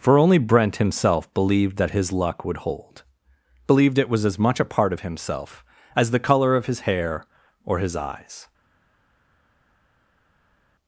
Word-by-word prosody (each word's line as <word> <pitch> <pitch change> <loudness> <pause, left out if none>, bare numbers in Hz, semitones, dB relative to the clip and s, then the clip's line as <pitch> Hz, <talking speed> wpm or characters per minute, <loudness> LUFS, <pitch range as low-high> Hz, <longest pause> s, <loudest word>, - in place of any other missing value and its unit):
For 135 +2 +6
only 170 +4 +6
Brent 115 -4 +3
himself 100 -5 0
believed 100 0 0
that 100 - 0
his 100 -3 -2
luck 90 -3 -3
would - - -5
hold - - -10 0.6
believed 140 0 +5
it 135 - +1
was 110 -2 0
as 105 0 -1
much 120 +4 +1
a - - +2
part 100 -4 0
of 90 - -6
himself 85 -4 -9 0.3
as 120 -1 +2
the 125 -2 0
color 135 -2 +4
of 125 - -2
his 125 -2 -5
hair 85 -6 -3 0.4
or 90 - -2
his 90 -3 -4
eyes. - - -10
105 Hz, 155 wpm, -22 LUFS, 95-125 Hz, 0.6 s, For